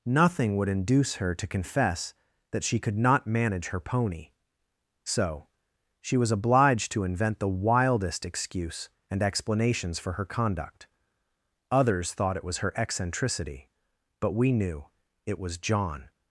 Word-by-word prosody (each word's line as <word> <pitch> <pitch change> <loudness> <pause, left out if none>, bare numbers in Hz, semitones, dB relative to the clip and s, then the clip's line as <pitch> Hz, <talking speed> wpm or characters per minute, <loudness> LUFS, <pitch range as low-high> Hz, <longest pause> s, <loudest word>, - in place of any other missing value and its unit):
Nothing 135 -5 +4
would 100 0 0
induce 125 +8 +2
her 90 -3 -2
to 85 - -6
confess 95 -4 -1 0.4
that - - -3
she 115 - +1
could 110 -1 -3
not 125 +2 +4
manage 110 -6 0
her 90 - -5
pony, 110 -8 -3 0.7
so - - -2 0.5
she 130 - -1
was 120 -2 +3
obliged 120 +1 +5
to 110 -4 -1
invent 100 +3 -1
the 100 - -1
wildest 110 - +2
excuse 85 -2 -6 0.2
and 100 +1 -3
explanations 105 -3 0
for 95 - -6
her 100 +1 -4
conduct. 100 - -4 0.8
Others 115 -9 +3
thought 95 -1 -1
it - - -9
was 90 0 -4
her 100 - -2
eccentricity, 85 - -3 0.5
but 105 - 0
we 120 +6 +3
knew 90 - -1 0.4
it - - -5
was 90 -3 -6
"John." 90 -6 -2
100 Hz, 145 wpm, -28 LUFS, 90-120 Hz, 0.8 s, obliged